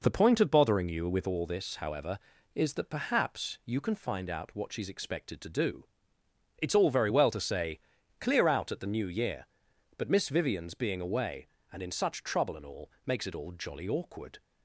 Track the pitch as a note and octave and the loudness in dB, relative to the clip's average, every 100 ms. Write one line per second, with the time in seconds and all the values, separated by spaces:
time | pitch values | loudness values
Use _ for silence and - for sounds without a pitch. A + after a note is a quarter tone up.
0 | A#2 - A3 A#3 F3 D3+ C3 G2+ F2 E2 | 2 6 6 6 6 8 8 4 2 0
1 | F2 F#2 F#2+ F2+ E2 F2 - - D2+ D2 | 0 0 0 -2 -2 -4 -6 -6 -6 -4
2 | D#2 G2+ _ _ _ - D#3 - - D3+ | -6 -6 _ _ _ -2 -2 -2 -6 -8
3 | - A#3+ B2+ - - - - B2+ A3+ G#3+ | -2 -2 -2 -6 -10 -10 -4 -4 -2 -4
4 | - G2 F2+ D#2+ E2 G2+ G#2 - F#2+ F#2 | -2 -4 -2 -4 -6 -8 -6 -6 -8 -8
5 | - E2 - D#2+ E2+ D#2+ D#3+ C#2 - _ | -8 -8 -8 -12 -6 -2 -2 -4 -18 _
6 | _ _ _ _ _ _ - G#3 F3 B2 | _ _ _ _ _ _ 2 6 6 4
7 | G#2+ B2 C3+ G#2 - F#2+ E2 D#2 _ _ | 4 6 4 2 -2 -2 -2 -6 _ _
8 | _ _ A#3+ C#4 E3+ C3 - G2+ G2+ A2 | _ _ 0 4 4 2 0 -6 -2 -2
9 | F#2+ F2 A#2 C#2 - _ _ _ _ - | -2 -2 -2 -4 -12 _ _ _ _ -8
10 | A2 G3 - D3+ D3+ F#2 E2+ - A2+ F#2 | 0 0 2 0 2 -2 -4 -4 -4 -2
11 | F2+ A2+ G#2 C#2 - _ _ G2 F2+ - | -2 -2 -2 -6 -14 _ _ -10 -8 -2
12 | F3 - - F#3 A2 D#2 C#2+ C#2 D2+ _ | -4 -4 -4 -2 -2 -4 -10 -12 -14 _
13 | - B2+ G2 E2 D#2 F2 - C#2+ F#2 D3 | -6 -4 -4 -6 -8 -8 -10 -8 -4 -4
14 | F3 - C#2 - _ _ | -6 -12 -12 -16 _ _